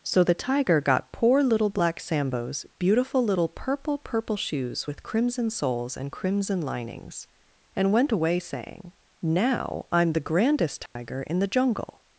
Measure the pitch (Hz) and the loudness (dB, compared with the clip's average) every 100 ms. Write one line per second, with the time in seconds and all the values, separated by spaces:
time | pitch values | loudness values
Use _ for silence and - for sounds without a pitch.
0 | - 185 175 175 - 277 262 156 139 131 | 2 2 4 2 0 0 4 2 4 0
1 | - - 226 269 269 220 214 196 170 165 | 0 0 4 4 4 2 2 2 0 -2
2 | - 151 139 127 120 139 - _ 180 226 | -2 0 0 -2 -4 -8 -12 _ 2 4
3 | 254 262 226 185 165 - - 277 - 285 | 2 0 2 2 0 -2 -4 -4 -2 -4
4 | - 226 226 208 - 139 123 120 - 143 | -2 -4 -2 -4 -2 -4 -4 -4 -6 -8
5 | - 220 240 240 226 - 139 120 120 - | -4 0 0 0 -4 -2 -2 0 -4 -6
6 | 139 - 185 202 196 190 143 123 117 101 | -8 -4 0 0 0 -2 -2 -4 -6 -10
7 | - - - _ _ _ _ - 196 214 | -12 -14 -16 _ _ _ _ 0 2 4
8 | 285 185 160 175 - 131 - - 175 _ | 2 2 2 0 -2 -10 -10 -14 -18 _
9 | _ _ 160 165 247 254 - - - 170 | _ _ -2 2 2 0 -4 -6 -2 2
10 | 170 160 147 160 254 302 156 - - 123 | 2 2 0 2 4 2 0 -2 -12 -12
11 | 120 131 - 180 196 254 262 214 - _ | -8 -6 -2 0 2 2 2 0 -6 _
12 | _ | _